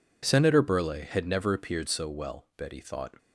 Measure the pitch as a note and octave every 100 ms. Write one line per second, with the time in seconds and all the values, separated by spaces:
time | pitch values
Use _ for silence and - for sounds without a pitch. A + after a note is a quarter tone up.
0 | _ _ - C3+ D#3 D3+ C#3 F#2 E2 D2+
1 | D#2 G2+ F2 F#2+ G2+ F#2+ - E2+ D#2 -
2 | D#2 D2 C#2 C2+ _ - C#2 C#2+ - C2+
3 | C2 - _